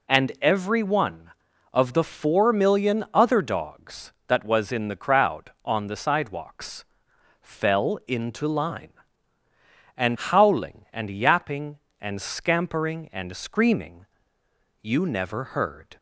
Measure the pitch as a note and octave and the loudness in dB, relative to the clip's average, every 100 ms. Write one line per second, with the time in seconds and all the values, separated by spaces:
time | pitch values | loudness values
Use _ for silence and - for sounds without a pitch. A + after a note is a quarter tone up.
0 | - C3+ C3 - C#3+ G3 F#3 A3+ G3+ G3+ | 4 4 4 2 2 2 0 -2 0 0
1 | B2+ E2 E2 - _ _ _ B2+ B2+ C#3+ | 0 -4 -20 -20 _ _ _ 0 2 0
2 | D#3+ - D3+ F3 A3+ G#3+ G3 G3+ G#3 G#3+ | -2 -4 0 2 2 4 4 4 2 -2
3 | - E3 A3+ A#3+ C3 F#2+ D2+ - - - | 0 2 4 2 0 -4 -4 -14 -20 -18
4 | - _ - B2 G#2+ A2 G#2 A#2+ G#2+ G2 | -18 _ -2 -2 2 0 2 -4 -4 -6
5 | - C3+ G#2 D#2 - _ - A2 G2+ G#2 | 2 2 2 -2 -16 _ -4 -4 -2 -6
6 | - D3 A#2 F2+ D2+ - - - _ _ | -2 -2 -4 -8 -12 -14 -14 -14 _ _
7 | _ _ _ _ - - G#2+ G2 B2+ G#3 | _ _ _ _ -20 -2 2 2 0 -6
8 | - B2 A#2 - D3+ D3+ D#3+ G2+ D2+ _ | -6 -4 -4 -4 -4 -2 -4 -8 -16 _
9 | _ _ _ _ _ _ _ _ _ - | _ _ _ _ _ _ _ _ _ -2
10 | A#2+ A#2+ - F#3 G#3 D3 D#2 - _ A2 | -2 0 2 6 6 4 -4 -14 _ -8
11 | G#2+ G2 B2 F3 - C#3+ D3 D3 _ _ | -8 0 2 2 -2 -8 -8 -14 _ _
12 | G#2 G2+ - - - E3+ F3+ D#3+ D#3 D#3+ | -8 -6 -8 -6 0 0 0 -4 -4 -8
13 | D#3 G2 F#2 F#2 - - A#3 G#3 D#2+ E2+ | -10 -10 -10 -10 -6 0 2 2 -4 -18
14 | F#2+ _ _ _ _ _ _ _ G#2+ B2+ | -20 _ _ _ _ _ _ _ -4 -2
15 | F#3 G2+ F#2 G#2+ C3 D3 F2+ D2 - - | 0 -2 -4 -6 -6 -4 -6 -6 -20 -20